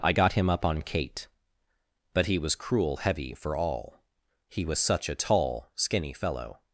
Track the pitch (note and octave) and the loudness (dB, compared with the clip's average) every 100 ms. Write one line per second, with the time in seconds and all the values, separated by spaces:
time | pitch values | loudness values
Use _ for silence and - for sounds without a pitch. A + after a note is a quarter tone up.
0 | E2 F2+ F#2 - F#2 F2 E2+ D#2 - - | 4 4 4 4 2 2 2 0 -2 -4
1 | C#2 - - _ _ _ _ _ _ _ | -4 -8 -16 _ _ _ _ _ _ _
2 | _ F2+ F2 F#2 D2+ - - B2 D#2+ C#2 | _ -2 2 0 0 -4 0 0 2 0
3 | G2 D#2+ B1+ A#1 D2+ D2 E2+ A#1+ - - | -2 -2 -6 -8 -6 -2 -2 -4 -10 -20
4 | _ _ _ _ _ - D#2+ D#2 - F2+ | _ _ _ _ _ -4 -2 -2 0 0
5 | - C#2+ - G#2 C2+ A#1+ - - - G#2 | -2 -6 2 4 4 -4 -10 -6 -2 -2
6 | D2+ - F2 C2 A1+ - _ | -4 -4 -4 -4 -8 -14 _